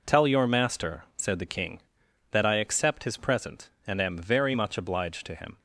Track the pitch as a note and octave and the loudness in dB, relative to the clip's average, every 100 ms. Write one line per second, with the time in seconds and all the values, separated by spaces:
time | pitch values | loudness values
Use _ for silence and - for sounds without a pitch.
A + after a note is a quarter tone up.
0 | - D3 D3 C3+ B2+ B2 B2 - E2 D#2 | 4 4 6 4 4 2 2 -2 -6 -6
1 | - - - F#2 F2 - F2 F2 _ _ | -16 -8 -4 -4 -4 -6 -6 -8 _ _
2 | _ _ _ G#2+ G#2+ G#2+ G#2+ - D#3 - | _ _ _ 2 2 2 0 0 0 0
3 | B2+ - - B2 - - - _ - G2 | -6 -4 0 0 -2 -14 -20 _ -6 -2
4 | F#2 F2 F2 B2 C3+ B2+ G#2 - F#2 F2+ | -2 -2 0 2 2 0 -2 -4 -4 -4
5 | F2 - - D#2+ - - | -4 -8 -12 -12 -14 -14